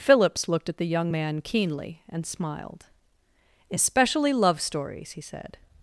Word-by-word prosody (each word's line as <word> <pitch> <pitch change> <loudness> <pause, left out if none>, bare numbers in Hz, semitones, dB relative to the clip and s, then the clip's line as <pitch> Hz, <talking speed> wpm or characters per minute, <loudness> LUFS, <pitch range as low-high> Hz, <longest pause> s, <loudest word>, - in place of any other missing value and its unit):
Phillips 220 -11 +5
looked 165 -1 -1
at 170 - -6
the 170 - -3
young 170 0 -1
man 155 -1 -3
keenly 165 -4 -3
and 165 0 -7
smiled. 155 -4 -8 0.8
"Especially 280 +3 +3
love 180 - +3
stories," 145 -2 -6
he - - -11
said. - - -14
170 Hz, 145 wpm, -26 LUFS, 160-210 Hz, 0.8 s, Phillips